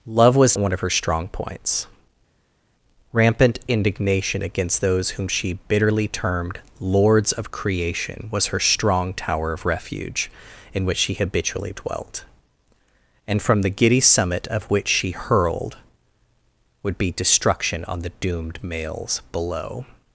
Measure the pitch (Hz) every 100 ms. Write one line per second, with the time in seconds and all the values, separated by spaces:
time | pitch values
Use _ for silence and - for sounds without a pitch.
0 | 120 110 120 135 131 - 101 92 90 -
1 | - 82 87 - - - - - - -
2 | _ _ _ _ _ _ _ _ _ _
3 | _ 117 113 113 127 - - 113 101 -
4 | 98 95 - 98 95 - 87 - 95 92
5 | 92 - 95 - 98 90 - 104 107 107
6 | 107 - 95 87 87 - - - 95 95
7 | 107 110 104 - 107 - 104 92 87 -
8 | - - 107 107 - 95 - - 107 92
9 | 90 95 - 80 80 80 87 82 - 98
10 | 92 - - - - - - 98 92 92
11 | - 98 95 90 - 92 95 98 - -
12 | - - - _ _ _ _ _ _ _
13 | _ _ - 104 - 107 95 98 113 127
14 | - - 90 87 - 110 - 101 - -
15 | 95 90 - 87 85 85 85 - - _
16 | _ _ _ _ _ _ _ _ 101 92
17 | 95 - 92 - 110 - - 80 85 90
18 | 87 - 95 85 82 - 90 82 78 80
19 | 90 - - 87 85 82 - 120 131 -
20 | _